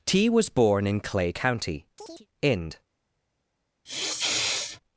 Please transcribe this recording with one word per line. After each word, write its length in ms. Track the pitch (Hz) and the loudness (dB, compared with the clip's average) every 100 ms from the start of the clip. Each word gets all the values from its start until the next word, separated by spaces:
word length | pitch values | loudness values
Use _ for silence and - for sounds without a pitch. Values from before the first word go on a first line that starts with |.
T 240 | - 190 226 | 2 2 4
WAS 200 | 233 214 | 2 2
born 380 | - 110 101 101 | 4 4 4 2
in 120 | 101 | -2
Clay 320 | - 101 87 | -2 -2 -2
county, 560 | - 127 117 - 73 _ _ - 330 - _ | 0 -2 -2 -4 -8 _ _ -18 -18 -20 _
Ind. 380 | 147 101 82 - _ _ _ _ _ _ _ _ _ _ - - - - - - - - - - _ | 0 0 -4 -12 _ _ _ _ _ _ _ _ _ _ -14 -8 -6 -4 -2 -2 -2 -4 -6 -12 _